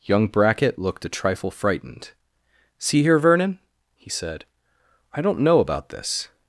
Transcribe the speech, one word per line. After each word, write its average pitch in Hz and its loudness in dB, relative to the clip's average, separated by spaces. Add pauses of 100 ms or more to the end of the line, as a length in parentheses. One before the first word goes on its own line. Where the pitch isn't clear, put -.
Young 104 2
Brackett 110 2
looked 92 -6
a 82 -8
trifle 95 -4
frightened. - -6 (720)
"See 147 0
here, 160 4
Vernon," 175 2 (360)
he - -20
said, 80 -10 (680)
"I - -8
don't 180 -2
know 160 6
about 76 -2
this." - -10 (180)